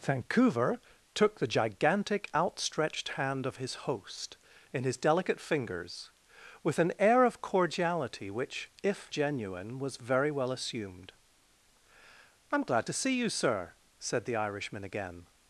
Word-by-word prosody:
Vancouver 225 - +3 0.3
took 210 0 +4
the 140 - +1
gigantic 195 - +2
outstretched 155 0 0
hand 135 -2 -2
of 130 - -4
his 130 -1 -5
host - - -6 0.4
in - - -2
his 130 -1 0
delicate 160 +7 +3
fingers, 90 - -4 0.5
with - - 0
an 170 +1 +5
air 230 +6 +8
of 240 -3 +3
cordiality 170 - 0
which, 120 +6 -5
if 200 -1 -1
genuine, 120 - -3
was 135 -1 -5
very 130 +4 +2
well 130 -3 -1
assumed. 100 -7 -6 1.4
"I'm 290 -1 +3
glad - - +1
to - - -3
see 265 -1 +2
you, 240 -4 +1
sir," - - 0 0.3
said - - -2
the 120 -3 -2
Irishman 105 -1 -4
again. 90 -3 -8
135 Hz, 135 wpm, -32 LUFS, -, 1.4 s, air